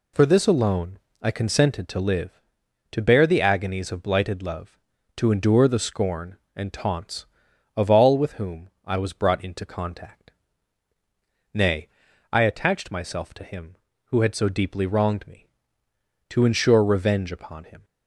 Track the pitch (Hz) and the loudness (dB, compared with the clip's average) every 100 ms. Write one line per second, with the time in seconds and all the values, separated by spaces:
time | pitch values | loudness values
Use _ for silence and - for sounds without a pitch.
0 | _ - 143 196 - 160 110 92 87 95 | _ 0 4 4 4 2 2 0 -6 -14
1 | _ _ 107 - 113 - 147 - 90 95 | _ _ -6 -4 -2 2 2 0 -8 -4
2 | 98 92 87 _ _ _ _ _ _ - | -2 -2 -6 _ _ _ _ _ _ -2
3 | 107 123 160 170 98 98 95 92 90 92 | 4 6 6 4 2 0 -2 -6 -8 -8
4 | 101 95 101 92 92 82 92 _ _ _ | -2 0 0 -4 -8 -10 -14 _ _ _
5 | _ - 117 101 107 113 135 120 - - | _ -2 0 2 4 4 4 2 -6 -4
6 | 98 82 87 95 _ - 101 - 107 90 | -4 -4 -10 -18 _ -10 -10 -6 -4 -4
7 | 101 - - _ _ _ _ - 104 107 | -8 -16 -16 _ _ _ _ -4 4 6
8 | 127 139 147 - 98 85 90 _ - 95 | 6 2 -2 -6 -10 -10 -16 _ -8 -6
9 | 92 - 98 90 92 90 101 - 90 90 | -6 0 0 0 -4 -14 -12 -10 -10 -10
10 | - _ _ _ _ _ _ _ _ _ | -20 _ _ _ _ _ _ _ _ _
11 | _ _ _ _ _ 101 95 78 - _ | _ _ _ _ _ 0 0 0 -8 _
12 | _ _ _ 117 113 - 170 196 - 92 | _ _ _ 0 0 0 -4 -4 -6 -10
13 | 82 87 82 - - 92 82 95 _ _ | -8 -10 -10 -14 -14 -14 -14 -20 _ _
14 | _ 120 110 - 101 95 95 98 95 107 | _ 0 0 0 -2 -2 -4 -2 -2 0
15 | 107 104 - - _ _ _ _ _ _ | 0 -2 -10 -20 _ _ _ _ _ _
16 | _ _ _ - 120 113 - 113 104 101 | _ _ _ 2 2 2 4 4 4 2
17 | 104 101 92 87 - 80 - - _ _ | 2 0 -4 -12 -14 -18 -18 -20 _ _